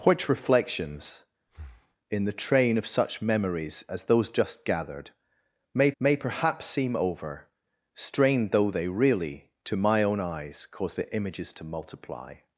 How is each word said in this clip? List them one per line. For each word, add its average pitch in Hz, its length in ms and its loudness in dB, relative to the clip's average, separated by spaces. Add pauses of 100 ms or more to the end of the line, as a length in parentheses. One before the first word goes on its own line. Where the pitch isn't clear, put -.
Which - 240 4
reflections, 113 960 0 (840)
in 101 160 -2
the 101 80 -2
train 123 460 2
of 104 80 -4
such - 340 0
memories 95 640 0
as 92 180 -8
those 117 240 4
just - 360 -2
gathered, 73 460 -4 (640)
may 139 260 6
may 143 160 4
perhaps 143 500 -2
seem 127 300 0
over 80 520 -4 (460)
strained 131 580 2
though 104 200 4
they 90 160 -2
really 92 640 0 (140)
to 104 120 -2
my 107 240 4
own 104 180 2
eyes 78 460 -6
cause - 300 -6
the - 180 -4
images 98 400 -6
to - 100 -10
multiply. 73 760 -10 (180)